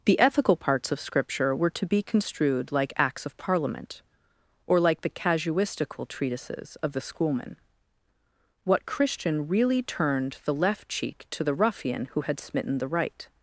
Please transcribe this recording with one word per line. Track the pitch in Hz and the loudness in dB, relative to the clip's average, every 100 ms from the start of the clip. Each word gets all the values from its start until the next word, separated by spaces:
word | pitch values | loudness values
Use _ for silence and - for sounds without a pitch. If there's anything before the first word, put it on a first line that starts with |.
The | - - | 4 6
ethical | 262 - 254 | 4 4 4
parts | 175 - 135 - | 2 2 0 0
of | 143 | -6
Scripture | - 143 131 - 135 | 0 0 0 0 0
were | 135 170 | 2 0
to | - | 0
be | 180 208 | 0 0
construed | - 214 - - 147 131 135 | 2 0 0 0 2 2 0
like | 139 135 - | 0 0 0
Acts | 139 - | 0 0
of | 143 - | -12 -10
Parliament, | - 185 139 - - - _ _ _ _ _ _ | -2 0 0 -6 -12 -18 _ _ _ _ _ _
or | - 175 | 2 4
like | 170 165 | 4 2
the | 160 | -4
casuistical | - 180 165 165 160 202 - 147 - 127 | -2 0 2 2 0 -2 -2 -6 -6 -10
treatises | - 131 123 - - - - | -4 -4 -4 -6 -10 -10 -6
of | 147 | -4
the | 143 | -4
schoolmen. | - - 160 131 - - _ _ _ _ _ _ _ _ _ _ | -8 -2 0 0 -4 -16 _ _ _ _ _ _ _ _ _ _
What | - 190 | 0 0
Christian | - - 285 - 175 151 147 | 0 0 0 0 -2 -2 0
really | 196 247 254 | 2 2 0
turned | 247 - 151 135 131 - | -2 -2 0 2 -2 -4
the | - | -4
left | 143 185 208 - | 0 0 0 -8
cheek | - 123 - - | -6 -6 -8 -14
to | - | -4
the | 147 | -2
ruffian | 143 226 - 131 104 - | 2 0 0 -4 -4 -4
who | 156 | -4
had | 143 147 | -2 -6
smitten | - - - 135 | -4 -4 -2 -4
the | 135 | -2
right? | 170 156 - - _ | -2 -4 -8 -20 _